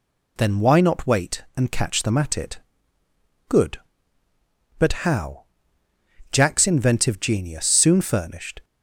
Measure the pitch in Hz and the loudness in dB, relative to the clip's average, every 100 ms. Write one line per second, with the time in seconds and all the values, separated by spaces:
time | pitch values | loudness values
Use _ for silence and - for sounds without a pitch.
0 | _ _ _ - 110 101 113 156 180 - | _ _ _ -4 -2 0 4 4 4 0
1 | - 110 87 - - - 127 - - - | -2 -2 -2 -12 -10 -4 -2 0 -2 -2
2 | 104 123 147 - - - _ _ _ _ | -2 -2 -2 -4 -6 -14 _ _ _ _
3 | _ _ _ _ _ 214 87 - _ _ | _ _ _ _ _ 2 2 -6 _ _
4 | _ _ _ _ _ _ _ - 160 - | _ _ _ _ _ _ _ -4 -2 -2
5 | 180 127 73 71 _ _ _ _ _ _ | -2 -4 -6 -16 _ _ _ _ _ _
6 | _ - - - 147 - - 160 120 117 | _ -20 -4 0 2 2 0 2 2 2
7 | - 101 - 104 90 80 - - 156 185 | -2 -2 -4 -4 -4 -8 0 4 4 4
8 | - 104 82 - - - _ _ | 2 -4 -4 -14 -16 -18 _ _